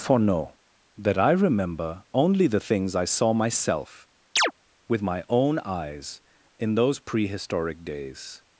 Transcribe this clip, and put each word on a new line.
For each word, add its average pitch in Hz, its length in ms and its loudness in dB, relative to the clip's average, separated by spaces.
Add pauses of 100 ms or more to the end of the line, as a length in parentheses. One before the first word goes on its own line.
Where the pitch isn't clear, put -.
For 135 160 2
know 95 360 2 (440)
that 101 220 0
I 110 100 4
remember 95 800 0
only 180 360 4
the 107 120 2
things 95 360 0
I 90 100 2
saw 113 280 2
myself, 110 760 -2 (800)
with 110 160 0
my 90 260 -4
own 139 300 2
eyes, 76 640 -8 (360)
in 110 200 -2
those 131 240 2
prehistoric 95 840 -4
days. 71 580 -12 (200)